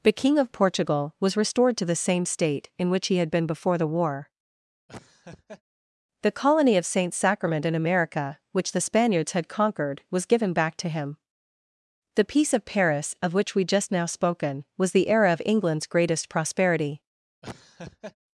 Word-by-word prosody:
The 215 - +7
King 275 +7 +2
of 260 -4 +1
Portugal 160 -6 0
was 195 +1 0
restored 245 +3 +2
to 190 - -2
the 170 -1 0
same 180 +1 0
state 155 -5 -2
in 180 0 0
which 185 0 0
he 190 - +1
had 170 -2 0
been 170 0 0
before 170 +2 -1
the 165 - 0
war. 155 -3 -3 1.9
The 210 - +3
colony 280 -3 +4
of 175 -2 +2
Saint 180 -1 -1
Sacrament 185 -6 0
in 165 - 0
America, 160 -3 -1
which 185 -4 -2
the 180 - -1
Spaniards 205 -6 +2
had 175 -4 -3
conquered, 160 -10 -2
was 185 0 -1
given 230 -5 +2
back 165 -2 0
to 180 - -5
him. 150 -2 -6 1.0
"The 215 - +4
peace 295 +5 +1
of 235 -6 +1
Paris, 155 -7 0
of 180 -1 -1
which 205 +3 0
we 195 - +3
just 195 +3 0
now 170 -2 0
spoken, 155 -5 -3
was 185 -1 0
the 190 0 +3
era 210 -3 +5
of 165 - -1
England's 175 -8 0
greatest 170 -2 0
prosperity. 160 -3 -1
180 Hz, 170 wpm, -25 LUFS, 160-200 Hz, 1.9 s, The